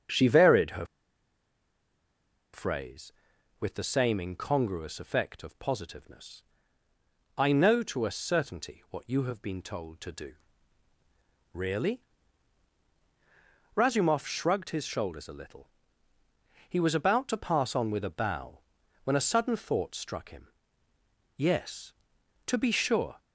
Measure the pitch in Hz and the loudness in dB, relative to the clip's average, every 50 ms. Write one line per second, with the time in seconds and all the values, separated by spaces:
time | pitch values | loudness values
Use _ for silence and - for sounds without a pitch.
0 | _ - - - 131 123 107 156 180 175 135 101 82 78 - 92 85 - _ _ | _ -4 2 2 4 8 8 10 10 10 8 8 4 2 -4 -10 -10 -10 _ _
1 | _ _ _ _ _ _ _ _ _ _ _ _ _ _ _ _ _ _ _ _ | _ _ _ _ _ _ _ _ _ _ _ _ _ _ _ _ _ _ _ _
2 | _ _ _ _ _ _ _ _ _ _ - - - 98 82 71 67 64 - - | _ _ _ _ _ _ _ _ _ _ -20 -6 -2 -2 -2 -2 -4 -8 -14 -18
3 | - - _ _ _ _ _ _ _ _ _ _ 110 98 _ - 101 - - 139 | -20 -20 _ _ _ _ _ _ _ _ _ _ -6 -4 _ -4 -6 -2 0 2
4 | 127 120 110 98 87 90 90 - - - 143 143 127 101 95 85 78 76 - - | 2 4 2 0 -2 -6 -8 -8 -2 0 0 2 2 0 -2 -6 -6 -8 -10 -12
5 | - - - 131 104 - - - - 85 _ _ - - 131 104 87 - - - | -10 -2 -2 -2 -2 -2 -8 -14 -14 -16 _ _ -4 -4 -4 -4 -6 -12 -12 -18
6 | - - - - - - - - _ _ _ _ _ _ _ _ _ _ _ _ | -18 -18 -20 -20 -20 -20 -20 -20 _ _ _ _ _ _ _ _ _ _ _ _
7 | _ _ _ _ _ _ _ - 135 143 143 139 165 208 233 240 233 - - 131 | _ _ _ _ _ _ _ 0 2 4 4 6 6 6 4 4 0 -4 -2 -2
8 | 113 101 - - - - 180 165 139 - - 82 - - - - _ _ - 87 | -2 -2 -2 -6 -4 0 0 0 0 -2 -8 -12 -12 -14 -16 -18 _ _ -12 -12
9 | - - 123 139 131 123 120 104 - 104 95 92 - - 107 90 82 80 80 - | -6 -2 -2 -2 -2 -2 -6 -8 -6 -6 -6 -6 -8 -8 -10 -8 -10 -12 -14 -12
10 | - 90 78 - 78 69 - _ _ _ _ _ _ _ _ _ _ _ _ _ | -12 -12 -10 -10 -12 -12 -12 _ _ _ _ _ _ _ _ _ _ _ _ _
11 | _ _ _ _ _ _ _ _ _ _ - 90 92 95 95 107 131 190 247 - | _ _ _ _ _ _ _ _ _ _ -8 -6 -4 -2 -2 -2 -2 -2 -4 -6
12 | _ _ _ _ _ _ _ _ _ _ _ _ _ _ _ _ _ _ _ _ | _ _ _ _ _ _ _ _ _ _ _ _ _ _ _ _ _ _ _ _
13 | _ _ _ _ _ _ _ - _ _ _ _ _ _ _ - 233 269 226 226 | _ _ _ _ _ _ _ -20 _ _ _ _ _ _ _ 2 2 4 4 4
14 | 180 156 156 139 - - - - - 165 185 202 175 - - 156 139 - - 127 | 4 4 4 2 0 -6 -8 -2 0 0 0 0 -2 -6 -6 -6 -6 -4 -4 -2
15 | 110 92 78 76 73 - 73 71 73 - - 69 69 _ _ _ _ _ _ _ | -2 -2 -4 -8 -12 -12 -14 -14 -14 -16 -18 -20 -20 _ _ _ _ _ _ _
16 | _ _ _ _ _ _ _ _ _ _ _ - - _ - 180 165 165 147 160 | _ _ _ _ _ _ _ _ _ _ _ -20 -16 _ 0 2 2 2 2 2
17 | 139 185 208 247 262 - 240 208 - - 170 147 127 - - 131 117 110 104 101 | 2 2 2 2 0 -2 -6 -6 -2 0 2 2 2 0 0 0 0 0 0 -2
18 | 101 92 - - 113 104 87 67 65 - - - _ _ _ _ _ _ _ _ | -4 -4 -4 -2 -2 -2 -2 -4 -8 -12 -16 -20 _ _ _ _ _ _ _ _
19 | _ 131 135 143 - - - 226 233 254 233 208 - - 139 101 87 - - - | _ 0 0 0 0 2 2 2 2 2 -2 -4 -2 -2 -2 -2 -2 -4 -8 -12
20 | - - - 82 - - - 67 - _ _ _ _ _ _ _ _ _ _ _ | -10 -8 -10 -10 -10 -14 -20 -20 -20 _ _ _ _ _ _ _ _ _ _ _
21 | _ _ _ _ _ _ _ - 135 170 170 - - - - - - - _ _ | _ _ _ _ _ _ _ -2 0 2 2 0 -2 -8 -14 -14 -16 -18 _ _
22 | _ _ _ _ _ _ _ _ _ - - 233 269 240 202 - - - 240 190 | _ _ _ _ _ _ _ _ _ -2 -2 0 2 0 0 0 0 2 2 0
23 | 104 71 - - _ _ | 0 -2 -8 -18 _ _